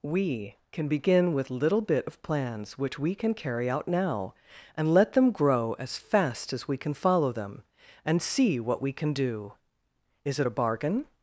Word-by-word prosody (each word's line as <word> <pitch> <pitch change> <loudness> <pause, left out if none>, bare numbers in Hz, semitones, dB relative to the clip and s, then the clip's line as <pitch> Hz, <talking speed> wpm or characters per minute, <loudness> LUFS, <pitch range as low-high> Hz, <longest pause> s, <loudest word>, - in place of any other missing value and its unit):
We 145 - -2 0.2
can 160 -3 -4
begin 175 +4 +4
with 135 -2 -2
little 155 - +2
bit 215 - 0
of - - -11
plans 120 - -4
which 135 0 -4
we 155 +5 -1
can 225 +2 -1
carry 125 - -3
out 130 - -3
now, 175 - -1 0.4
and 155 +1 +1
let 195 +4 +6
them 260 -1 +6
grow 135 - +2
as 130 0 -6
fast 170 - 0
as 130 - -6
we 140 - -1
can 145 +2 -5
follow 175 -4 +3
them, 105 -4 -9 0.4
and 160 +3 +2
see 185 - +3
what 120 +2 -2
we 135 0 -1
can 150 +2 -2
do. 115 -7 -3 0.7
Is 140 0 -2
it 140 - +2
a 125 - 0
bargain 140 - -1
145 Hz, 185 wpm, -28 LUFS, 125-180 Hz, 0.7 s, let